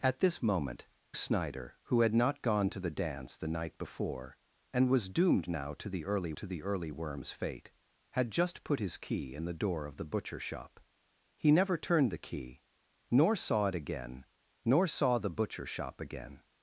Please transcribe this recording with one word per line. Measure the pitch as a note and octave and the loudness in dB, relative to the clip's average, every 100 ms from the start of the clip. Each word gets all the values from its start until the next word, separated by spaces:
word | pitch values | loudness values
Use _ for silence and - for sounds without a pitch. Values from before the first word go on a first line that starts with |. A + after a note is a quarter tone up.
At | C3 - | 2 4
this | F#3 - | 2 4
moment, | A2+ F#2 C2+ A#1+ - _ _ | 2 2 0 -6 -14 _ _
Snyder, | - - G#2 D#2+ C2 B1 - | -8 0 0 0 -4 -10 -14
who | - A#2+ | 0 4
had | A2+ | 6
not | A2+ B2 - | 6 4 2
gone | A#2+ G#2+ G2 | 0 2 2
to | G2 | 0
the | F2 | -4
dance | D#2 E2+ C#2 C2 - | 0 -2 -2 -10 -6
the | D#2+ | -2
night | E2 E2 _ | -2 -2 _
before, | E2+ - F#2 C2 C2 - _ _ _ | -10 -4 -4 -4 -8 -16 _ _ _
and | B2+ B2+ | 0 4
was | B2+ F#2+ | 2 2
doomed | F#2+ F#3 A#2 D#2+ | 2 4 4 2
now | E2 C#2+ | -4 -4
to | D2 G2 | -6 -4
the | F2+ | -4
early | D#2+ G2+ F2 | -2 -2 -2
to | D2+ F#2 | -6 -6
the | F2 | -6
early | F2+ G2 E2 | -2 -2 -4
worm's | D2 D#2+ D2 - | -4 -4 -4 -8
fate, | - E2 B1 - _ _ _ _ | -6 -6 -6 -14 _ _ _ _
had | - B2 | -2 0
just | C3 F3 - | 0 -2 -4
put | - C#3+ | -2 -2
his | G2 - | -2 -6
key | - G2+ C2+ C#2 | -4 -4 -4 -6
in | |
the | E2+ | -6
door | D#2+ G2+ E2 D2 | -2 -2 0 -4
of | D2 | -6
the | D#2 | -4
butcher | G#2 - D#2+ | -2 -4 -8
shop. | - C#2 A#1+ - _ _ _ _ _ _ | -8 -8 -10 -20 _ _ _ _ _ _
He | D3+ | 4
never | D#3 G3 E3+ | 4 2 -2
turned | - E3+ B2+ | 2 4 4
the | E2 | 0
key, | - D#2 B1+ B1+ _ _ _ _ _ | -6 -6 -6 -12 _ _ _ _ _
nor | B2 F3 A3 | 6 6 4
saw | - A2+ G2+ | 2 2 2
it | F2 | 0
again, | C#2+ D2 B1 C2 - _ _ _ | -4 -4 -6 -10 -14 _ _ _
nor | A2+ C#3 F#3 | 2 4 4
saw | - C#3 A#2+ | 2 2 2
the | F#2+ | 0
butcher | E2 G#2+ - C2+ | -2 -2 -4 -8
shop | - C2+ - | -6 -6 -6
again. | C#2+ C#2+ A#1+ C2+ _ _ | -10 -8 -10 -16 _ _